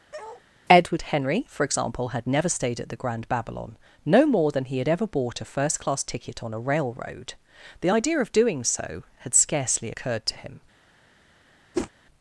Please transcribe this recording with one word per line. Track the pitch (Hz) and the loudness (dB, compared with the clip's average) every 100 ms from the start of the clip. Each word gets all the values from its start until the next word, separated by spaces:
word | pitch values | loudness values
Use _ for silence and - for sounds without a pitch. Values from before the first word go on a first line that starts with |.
| _ 605 440 466 _ _ _ | _ -16 -14 -18 _ _ _
Edward | 180 175 170 | 6 6 -6
Henry, | - 147 135 190 - | -2 -2 0 -2 -4
for | - | -4
example, | 143 - 123 117 123 | -2 0 -2 -4 -4
had | 123 127 | -4 0
never | 143 165 | 0 0
stayed | - 127 120 | 0 -2 -4
at | - | -8
the | 117 | -6
Grand | 127 117 110 | -4 -6 -4
Babylon, | 123 113 120 117 110 - _ | -4 -4 -10 -12 -16 -20 _
no | 147 202 311 | 4 6 6
more | 220 151 | 4 4
than | 143 127 | 2 -2
he | 131 | -2
had | 127 | 0
ever | 170 220 | 0 0
bought | 143 123 - | 0 -2 -4
a | - | -6
first | - 147 - | -2 0 0
class | - 139 | -2 -4
ticket | - 123 - - | -4 -8 -10 -10
on | 117 | -8
a | 110 | -6
railroad. | 123 151 131 117 - - - - _ - - - | 0 0 0 -4 -10 -10 -14 -16 _ -20 -20 -2
The | 175 | 2
idea | 220 240 330 | 2 2 0
of | 220 | 2
doing | 214 233 147 | 4 4 2
so | 117 - - 80 - _ | -2 -4 -6 -10 -14 _
had | 131 | 0
scarcely | - - 151 131 - 113 | 2 4 0 0 -2 -4
occurred | - 131 113 - | -6 -4 -2 -4
to | - | -8
him. | - - _ _ _ _ _ _ _ _ _ _ _ - - _ _ _ | -16 -18 _ _ _ _ _ _ _ _ _ _ _ -4 -4 _ _ _